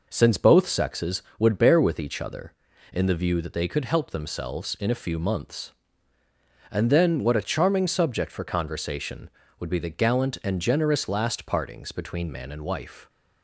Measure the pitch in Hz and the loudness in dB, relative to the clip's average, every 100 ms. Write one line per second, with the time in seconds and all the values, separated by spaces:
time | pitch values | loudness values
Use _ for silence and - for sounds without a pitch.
0 | _ - 117 104 110 165 - - 71 - | _ 4 4 6 6 6 4 -2 -2 -2
1 | - 95 - _ 110 98 120 170 104 78 | -6 -6 -10 _ 2 6 6 6 4 0
2 | 73 - 52 50 - _ _ _ - - | -6 -6 -8 -8 -14 _ _ _ -8 0
3 | 95 85 87 87 80 85 87 151 127 165 | 2 2 2 0 0 -2 0 -2 0 -2
4 | - - 76 - 64 80 - - 101 120 | -2 -6 -6 -8 -6 -6 -8 -4 -2 -2
5 | - 82 87 101 - - - _ _ _ | -2 -2 -2 -2 -6 -14 -16 _ _ _
6 | _ _ _ _ _ _ - 101 117 147 | _ _ _ _ _ _ -6 0 4 4
7 | 180 160 104 117 - - 185 196 185 - | 4 2 2 0 0 0 2 2 0 0
8 | 160 107 80 - - 90 78 78 - 73 | 0 0 -4 -6 -2 -2 -2 -6 -6 -6
9 | - 60 - _ _ _ 85 87 82 - | -6 -10 -14 _ _ _ -4 -2 -4 0
10 | 113 127 135 - 101 92 - 147 156 147 | 2 2 0 -2 -2 0 0 0 2 0
11 | - 101 113 - - 85 67 55 - - | 0 -2 -2 -4 -4 -4 -4 -10 -10 -10
12 | 82 87 85 65 65 78 78 87 - - | -6 -4 -4 -6 -10 -8 -6 -6 -8 -18
13 | - _ _ _ | -20 _ _ _